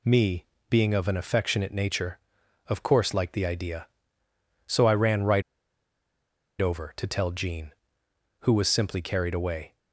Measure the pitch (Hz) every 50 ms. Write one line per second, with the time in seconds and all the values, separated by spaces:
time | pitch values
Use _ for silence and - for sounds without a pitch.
0 | _ 117 123 123 110 98 90 85 _ _ _ _ _ _ 120 113 110 107 104 101
1 | 90 101 98 90 - - - 113 101 - - 107 98 - - 98 101 98 - -
2 | 90 87 - _ _ _ _ _ _ _ _ _ _ - 107 - _ - 143 123
3 | 101 - - 98 92 87 - 101 95 87 90 87 90 87 82 80 - _ _ _
4 | _ _ _ _ _ _ _ _ _ _ _ _ _ - - - 123 113 107 104
5 | 110 110 110 104 101 101 104 98 98 _ _ _ _ _ _ _ _ _ _ _
6 | _ _ _ _ _ _ _ _ _ _ _ - 98 90 85 82 80 78 - -
7 | - 95 - - 95 90 87 - 98 90 82 80 78 76 _ _ _ _ _ _
8 | _ _ _ _ _ _ _ _ - 127 117 104 98 - - - 107 95 - 95
9 | 85 - - 92 90 87 87 87 87 90 82 80 76 - _ _ _ _